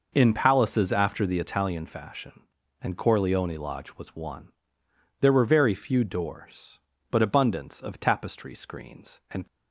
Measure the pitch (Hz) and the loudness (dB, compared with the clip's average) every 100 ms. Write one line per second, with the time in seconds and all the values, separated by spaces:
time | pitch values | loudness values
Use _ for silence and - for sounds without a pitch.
0 | _ 147 120 110 135 135 110 113 92 101 | _ 4 4 6 4 4 2 2 0 2
1 | 101 - 98 90 82 98 98 85 80 - | 0 0 -2 0 -2 -2 -2 -4 -8 -12
2 | 78 - - - _ _ _ _ - 92 | -14 -16 -16 -20 _ _ _ _ -8 -2
3 | 117 110 92 92 90 80 73 69 65 - | 2 2 2 0 0 -4 -8 -8 -12 -16
4 | - - 80 69 - _ _ _ _ _ | -16 -10 -10 -10 -16 _ _ _ _ _
5 | _ _ 139 135 117 156 131 98 - 127 | _ _ 4 4 4 4 4 0 0 0
6 | 107 92 82 - - - - - _ _ | 0 -4 -6 -10 -18 -20 -20 -20 _ _
7 | _ 113 107 139 127 82 71 - - - | _ 0 2 4 2 -2 -8 -10 -10 -2
8 | - 104 95 - - - - 73 - - | -2 -2 -4 -12 -14 -14 -12 -12 -14 -18
9 | - - _ 95 87 _ _ | -20 -20 _ -10 -10 _ _